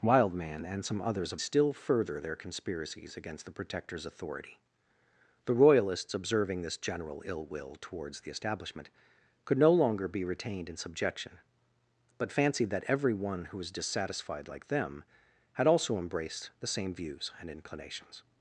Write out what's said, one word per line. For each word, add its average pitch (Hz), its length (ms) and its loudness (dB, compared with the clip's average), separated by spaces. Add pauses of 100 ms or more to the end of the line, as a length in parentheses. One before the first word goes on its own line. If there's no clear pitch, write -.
Wildman 87 600 4
and 95 180 -4
some 104 160 -4
others 98 320 0
of 92 80 -8
still 147 320 2
further 107 480 0
their 80 140 -4
conspiracies 82 800 -8
against 78 300 -12
the 95 60 -12
protector's 85 540 -8
authority. 76 520 -10 (880)
The 127 80 2
royalists, 117 640 6
observing 98 460 0
this 80 160 -6
general 80 460 -6
ill 80 220 -6
will 71 340 -8
towards 73 420 -10
the 73 100 -10
establishment, 90 580 -6 (560)
could 139 120 4
no 156 140 10
longer 113 360 4
be 92 160 -2
retained 90 440 -4
in 85 80 -10
subjection; - 640 -6 (800)
but 104 140 -2
fancied 143 380 2
that 98 180 -2
every 139 260 2
one 95 300 -2
who 101 140 -10
was 87 120 -6
dissatisfied 90 800 -4
like 71 180 -12
them, 78 380 -2 (480)
had 131 160 4
also 156 280 4
embraced 85 540 -4 (100)
the - 60 -6
same 95 260 -2
views 80 380 -8 (100)
and 82 120 -10
inclinations. - 720 -12 (160)